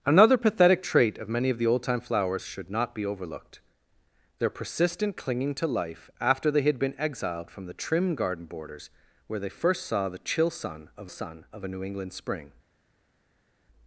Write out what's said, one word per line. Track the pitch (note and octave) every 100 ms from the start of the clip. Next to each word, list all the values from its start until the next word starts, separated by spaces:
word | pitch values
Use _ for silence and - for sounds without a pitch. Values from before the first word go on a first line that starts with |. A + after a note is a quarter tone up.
Another | - E3 A3
pathetic | B3+ A3 - F3+ F#3
trait | - D3 A2+ G#2
of | G#2
many | A#2 C3
of | B2
the | A2+
old | B2
time | B2 A#2+
flowers | - A2+ F#2+ F#2
should | - - F2
not | G#2+ A#2
be | -
overlooked | G2+ G2 F2 D2 _ - _ _ _ _ _ _ _ _
their | A2+
persistent | - A2+ - E3+ - G#3
clinging | E3+ - B2 C#3
to | C#3 D#3+
life | A2 E2+ E2 - _
after | A#2+ C3+ D3+
they | C#3+
had | C3+ C3
been | C3+ -
exiled | D3+ - F#2+ E2+ E2+
from | - F2+
the |
trim | - - E3 F#3
garden | D3+ G2 F2
borders | E2 E2+ D2+ D2+ - _ _ _ -
where | G#2+
they | F#2+
first | - F3 F3+
saw | - G#2+ G2
the | F2+
chill | - - E3
sun | - G2 D#2 D#2 -
of | F#2
sun | - F2 E2 D#2+
of | G#2+
a | F#2+
New | F#2
England | F#2+ G2 F#2
spring. | - - F#2 C#2+ - _ _ _ _ _ _ _ _ _ _ _ _